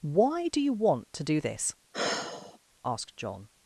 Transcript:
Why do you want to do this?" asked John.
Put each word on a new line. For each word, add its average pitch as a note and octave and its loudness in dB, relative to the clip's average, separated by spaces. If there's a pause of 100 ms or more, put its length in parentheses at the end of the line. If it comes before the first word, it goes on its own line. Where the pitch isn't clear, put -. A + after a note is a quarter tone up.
Why B3+ 4
do D4+ 0
you C#4 2
want G3+ 2
to - -8
do D3+ 2
this?" - -4 (1120)
asked - -4
John. G2 -10 (180)